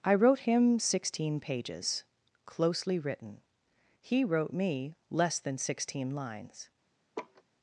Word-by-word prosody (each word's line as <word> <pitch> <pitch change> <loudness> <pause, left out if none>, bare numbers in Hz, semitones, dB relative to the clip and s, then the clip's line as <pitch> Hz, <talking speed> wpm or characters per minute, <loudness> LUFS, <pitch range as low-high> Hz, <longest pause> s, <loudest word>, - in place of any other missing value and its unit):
I 195 - +6
wrote 250 +6 +7
him 240 -2 +5
sixteen 155 -7 0
pages, 130 -5 -3 0.4
closely 175 +3 0
written; 125 - -7 0.6
he 255 +2 +1
wrote 160 - 0
me 160 -6 -3 0.2
less 170 -1 +2
than 140 -3 -6
sixteen 135 0 -3
lines. 120 -7 -10
160 Hz, 110 wpm, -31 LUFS, 140-195 Hz, 0.6 s, wrote